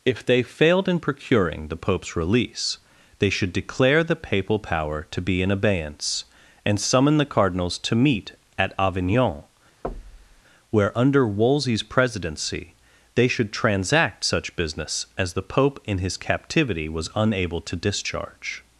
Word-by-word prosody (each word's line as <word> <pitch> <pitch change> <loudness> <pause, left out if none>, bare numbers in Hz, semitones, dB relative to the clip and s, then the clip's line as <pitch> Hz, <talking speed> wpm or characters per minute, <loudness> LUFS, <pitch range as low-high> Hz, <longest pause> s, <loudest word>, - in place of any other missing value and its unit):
If 130 - -1
they 125 0 +5
failed 170 +10 +3
in 175 -2 +2
procuring 115 - -1
the 80 - -7
Pope's 90 +2 -3
release, 95 +7 0 0.4
they 100 - +3
should 95 -1 -1
declare 130 - +3
the 170 0 0
papal 105 -8 -1
power 75 -6 -4
to - - -5
be 95 0 0
in 95 - 0
abeyance, 95 -7 -1 0.4
and 105 0 +1
summon 135 +8 +4
the 145 - +3
cardinals 90 -7 0
to 115 - -1
meet 120 -5 +2 0.3
at 95 +1 +1
Avignon, 95 - +1 1.3
where, 105 0 +2
under 135 +1 +5
Wolsey's 115 +2 +2
presidency, 100 -10 -2 0.4
they 120 +1 +5
should 120 -4 -1
transact 100 -6 +2
such - - -1
business 80 -3 -3
as 95 -2 -2
the 95 - -4
Pope 135 +8 +1
in 100 -4 -3
his 95 0 -3
captivity 80 - -1
was 80 0 -5
unable 95 -6 0
to 90 - -7
discharge. 100 +3 -4
100 Hz, 145 wpm, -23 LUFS, 90-125 Hz, 1.3 s, they